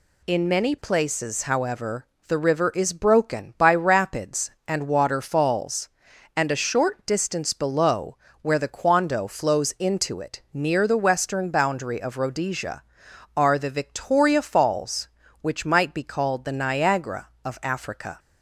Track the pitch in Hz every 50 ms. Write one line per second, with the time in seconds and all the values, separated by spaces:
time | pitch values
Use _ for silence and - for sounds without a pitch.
0 | _ _ _ _ _ - 175 175 175 175 180 185 220 269 294 _ - - 196 165
1 | 156 143 - - 123 117 107 - - 143 135 131 127 123 123 117 117 110 110 123
2 | - _ _ _ _ - 165 151 156 165 160 156 175 - - 180 185 180 175 170
3 | - 208 220 226 220 - - 110 101 101 - _ 160 165 170 170 165 185 185 190
4 | 190 - - 123 95 - - - - - _ _ _ - 160 151 143 143 147 143
5 | 143 139 139 135 - - - 160 147 135 120 104 - - - - - _ _ _
6 | _ _ - - - _ _ 160 160 147 147 143 - - - 233 302 381 415 _
7 | _ - 208 202 - - - 170 156 - - _ 147 139 135 151 165 160 123 101
8 | 80 - - _ _ - _ _ - 156 156 147 143 135 - - - 170 175 180
9 | 185 156 135 110 98 98 - - - 151 151 151 147 - - _ 185 185 196 185
10 | - - 113 87 80 - - - _ _ - 139 147 156 165 185 208 214 226 226
11 | 196 190 185 175 - - 202 190 185 180 165 156 139 139 135 131 131 123 120 -
12 | 98 127 123 131 131 135 131 160 170 190 185 - - 87 - - _ _ _ _
13 | - - - - - _ _ 151 147 139 143 143 143 139 135 143 139 _ _ -
14 | - - 269 277 294 294 294 - - - - 170 143 117 98 90 - - - -
15 | - _ _ _ _ _ _ _ - 156 151 - - 156 165 180 185 156 _ 156
16 | - - - 147 139 135 131 127 131 139 139 135 135 131 131 139 156 180 196 185
17 | 143 - 95 - - _ _ _ _ 131 123 - - 131 127 127 - - 104 _
18 | - 101 87 - _ _ _ _